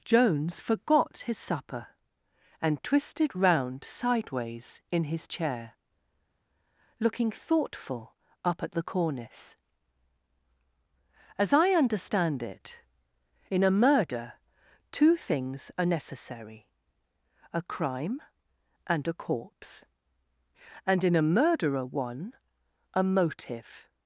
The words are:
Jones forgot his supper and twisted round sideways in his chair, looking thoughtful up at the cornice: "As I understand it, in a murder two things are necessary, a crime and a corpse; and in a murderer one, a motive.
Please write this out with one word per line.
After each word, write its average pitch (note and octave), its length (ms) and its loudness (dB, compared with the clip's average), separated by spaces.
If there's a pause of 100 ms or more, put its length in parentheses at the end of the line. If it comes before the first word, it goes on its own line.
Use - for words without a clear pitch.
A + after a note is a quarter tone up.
Jones F3 560 4
forgot - 680 0
his A#3 100 -4
supper C3+ 500 -6 (720)
and D#3 240 0
twisted - 520 0
round D3 480 2
sideways B2+ 960 -4 (100)
in E3+ 140 0
his D#3+ 220 -6
chair, A#2+ 500 -6 (1200)
looking A3 320 0
thoughtful - 840 -4 (260)
up F3 200 -2
at F3 100 -8
the E3 100 -2
cornice: D3+ 720 -6 (1800)
"As G3+ 140 2
I E4+ 180 6
understand G3 720 2
it, - 400 -12 (680)
in F#3 140 2
a F#3+ 80 6
murder F#3+ 640 2 (560)
two D#4+ 240 6
things C3+ 640 -4
are F3 80 2
necessary, A#2 840 -6 (840)
a E3+ 100 -2
crime D#3 580 -4 (640)
and D#3 220 -2
a E3 100 -2
corpse; - 680 -8 (1000)
and F#3+ 200 2
in F3 100 4
a D#3+ 80 4
murderer D#3+ 640 2
one, C3+ 480 -6 (580)
a F#3+ 100 2
motive. F3+ 840 -2 (160)